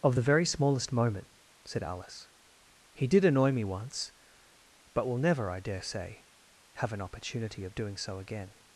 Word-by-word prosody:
"Of 135 -3 +5
the 130 - +4
very 145 +7 +6
smallest 140 -5 +2
moment," 115 -5 +1 0.4
said - - -5
Alice. 90 +2 -10 0.6
"He 135 - -1
did 195 0 +7
annoy 135 -6 +7
me 120 -5 0
once, 100 +8 -5 0.8
but 130 - +1
will 120 0 -1
never, 130 - +2
I 90 - -6
dare 95 -1 -6
say, - - -8 0.5
have 125 -3 -3
an 105 - -6
opportunity 110 +1 -7
of 95 +1 -10
doing 105 -4 -6
so 95 0 -6
again." 100 0 -10
115 Hz, 170 wpm, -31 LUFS, 100-135 Hz, 0.8 s, did